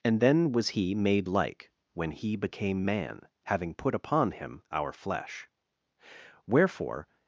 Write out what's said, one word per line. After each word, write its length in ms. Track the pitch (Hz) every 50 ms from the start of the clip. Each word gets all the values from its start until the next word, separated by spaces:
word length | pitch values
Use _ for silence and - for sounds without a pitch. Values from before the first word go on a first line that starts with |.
| -
And 140 | 117 113 107
then 320 | 120 127 147 165 170 151
was 180 | 117 117 110 -
He' 260 | - 113 95 87 101 107 101 101
made 200 | 101 101 90
like,' 440 | 90 92 98 82 - 50 _ - _ _ _ _ _ _
when 200 | 82 82 80 78
He 240 | - - 107 107
became 500 | 101 101 95 - - 107 98 95 95 95
man, 360 | 98 104 107 80 58 53 - - _ _ _ _
having 320 | - 101 90 87 85 80
put 180 | - - 135 104
upon 380 | - - - 143 160 135 98
Him 320 | - - 71 62 60 - _ _
our 200 | - 78 73 69
flesh. 560 | - - - 98 90 76 - - - - - _ _ _ _ _ _ _ _ _ _ _ - - - - - - - _ _ -
Wherefore 580 | 110 147 190 180 - - 82 60 57 71 78 _ _ _ _